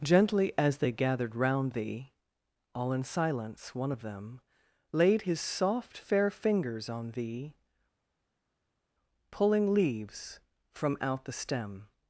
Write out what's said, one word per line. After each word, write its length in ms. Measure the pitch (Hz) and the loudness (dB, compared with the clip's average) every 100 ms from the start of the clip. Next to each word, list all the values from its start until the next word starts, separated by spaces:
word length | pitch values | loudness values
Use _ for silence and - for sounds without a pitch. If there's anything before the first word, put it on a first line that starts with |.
Gently 500 | 143 180 208 202 190 - | 6 6 6 2 2 2
as 220 | 147 139 | 2 2
they 120 | 131 | -2
gathered 440 | 113 131 131 117 | 2 0 0 -2
round 380 | 113 131 135 135 | 0 0 2 0
thee, 380 | 120 107 110 131 _ _ _ _ _ _ | -2 -4 -8 -12 _ _ _ _ _ _
All 180 | 123 127 | -4 -2
in 120 | 131 | -2
silence, 720 | 131 175 160 135 110 - - | -2 0 0 0 -6 -12 -10
one 160 | 127 135 | -6 -4
of 120 | 127 | -4
them 400 | 110 101 104 127 _ _ _ _ _ | -6 -10 -12 -16 _ _ _ _ _
Laid 300 | 156 180 214 | 2 4 4
his 180 | 185 165 | 0 -2
soft, 560 | - - 185 240 - - | -4 -2 0 0 -6 -20
fair 340 | - 202 202 | 0 2 2
fingers 580 | - 220 208 127 113 110 | 0 0 2 0 -6 -6
on 240 | 117 117 | -6 -6
thee, 440 | 120 117 117 147 - _ _ _ _ _ _ _ _ _ _ _ _ _ _ _ _ _ | -6 -6 -6 -10 -14 _ _ _ _ _ _ _ _ _ _ _ _ _ _ _ _ _
Pulling 440 | - 208 214 202 | 0 4 4 4
leaves 680 | 202 165 110 104 - - - _ _ _ | 4 2 0 -8 -14 -16 -18 _ _ _
from 260 | - 147 139 | -4 -2 0
out 260 | 135 131 - | -2 -2 -6
the 60 | |
stem. 580 | - - 131 104 98 104 _ | -10 -6 -4 -6 -10 -16 _